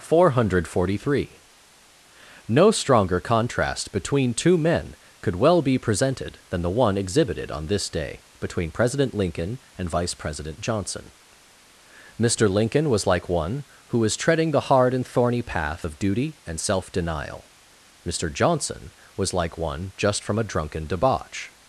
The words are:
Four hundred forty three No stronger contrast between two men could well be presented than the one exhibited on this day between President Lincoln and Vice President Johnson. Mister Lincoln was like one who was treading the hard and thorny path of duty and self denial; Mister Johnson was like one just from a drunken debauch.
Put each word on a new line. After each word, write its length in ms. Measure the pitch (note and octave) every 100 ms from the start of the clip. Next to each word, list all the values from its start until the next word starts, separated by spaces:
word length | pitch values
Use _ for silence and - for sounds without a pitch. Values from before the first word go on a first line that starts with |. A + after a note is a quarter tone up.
Four 300 | - D#3+ F3+
hundred 360 | B2 A2 F2+ E2+
forty 380 | G2 F2+ G2+
three 380 | C#3+ C3+ - - - - _ _ - _ - - - - -
No 240 | A#2 G#3
stronger 480 | - - A#2+ F#2 F2+
contrast 720 | - A#2 A#2 - D2 C2+ -
between 420 | G2+ - C#3 B2+
two 240 | A#2 E3+ F3+
men 380 | D#3+ B2 D2+ - - -
could 140 | -
well 260 | F2 C3+ F3
be 160 | C#3 B2+
presented 640 | - G2+ C3+ C3 - - -
than 120 | F2+
the 80 | E2+
one 260 | G#2 A#2 G2
exhibited 540 | F#2+ G#2 D3 C#2+ A#1+
on 160 | A#1+ D#2
this 220 | G2+ -
day 320 | F2 C#2 - - -
between 320 | - - D#2+
President 420 | - B2 C#3 C3
Lincoln 460 | G#2 F#2 E2 F2 B2 - -
and 140 | F2
Vice 240 | F2 F2
President 480 | - E2+ D#2 D#2 D#2
Johnson. 520 | G#2 A2 F2+ - - - - - - - - - - - -
Mister 320 | - A2+ - A2
Lincoln 440 | G2 A#2 C#3+ D#3
was 160 | G#2+ -
like 200 | F2+ -
one 360 | F2 D#2 C3+ - - -
who 100 | A#2+
was 180 | G#2+
treading 360 | - - D#3+ E3
the 180 | C#3 -
hard 240 | C3+ B2+
and 120 | B2+
thorny 360 | B2 C3 A#2+ A#2+
path 460 | - F2+ D2+ F2+
of 120 | E2+ D#2
duty 440 | G2 G#2 D3+ -
and 140 | - D#2+
self 320 | - F#2+ -
denial; 560 | F#2 E2+ D#2 C2 - - - _ - - _
Mister 260 | F2 - E2+
Johnson 640 | C#2+ C3 E3 - - - - -
was 180 | - F#2+
like 240 | F#2 E2+ -
one 360 | D#2+ C#2+ F#2+ -
just 280 | G2+ G2+
from 120 | - A2
a 80 |
drunken 440 | G#2+ F#2 D2+ E2 D2+
debauch. 680 | F2+ C3 A#2 - - - -